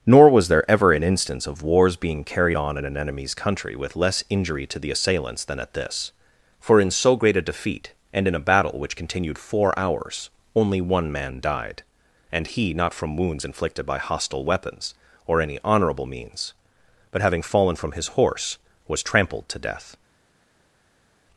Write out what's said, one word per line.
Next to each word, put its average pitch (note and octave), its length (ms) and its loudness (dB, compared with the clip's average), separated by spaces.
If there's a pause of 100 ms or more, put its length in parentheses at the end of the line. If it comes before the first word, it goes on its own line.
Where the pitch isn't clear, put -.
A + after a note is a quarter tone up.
Nor C#3 240 12
was A2 180 6
there D#2 220 4
ever G2+ 220 6
an D2+ 120 2
instance F2 420 -2
of D#2 160 -10
wars F2 340 4
being D#2 280 -6
carried E2+ 340 0
on D2 220 -4
in C#2 80 -6
an C#2 120 -8
enemy's C#2 380 -8
country - 400 -4
with C#2 220 -8
less F#2 320 0
injury E2 380 -2
to - 120 -10
the C#2 140 -6
assailants C2+ 520 -4
than C#2+ 140 -8
at A#1+ 140 -10
this; - 400 -8 (480)
for A2 200 6
in F#2+ 100 2
so B2+ 260 2
great G#2+ 200 2
a F2 60 0
defeat, - 500 -8 (200)
and G2 160 0
in F2 60 0
a D2+ 120 -4
battle F2+ 320 2
which C#2+ 180 -8
continued E2 420 -6
four G#2 400 0
hours, - 520 -4 (240)
only G2 260 2
one F2 300 0
man C2+ 300 -8
died, C2 420 -6 (480)
and D#2+ 160 -2
he, G2+ 260 -2
not E2+ 220 -2
from D#2 220 -6
wounds E2 280 -2
inflicted D2 400 -8
by C#2+ 140 -4
hostile - 460 -6
weapons, - 500 -4 (320)
or E2 140 2
any D2 240 -4
honorable D#2+ 420 2
means, - 480 -12 (560)
but, F#2+ 120 -2
having F2 200 2
fallen F#2+ 320 2
from - 180 -8
his - 160 -8
horse, - 480 -2 (300)
was D#2 160 -4
trampled F#2 460 0
to - 100 -10
death. - 380 -10 (1400)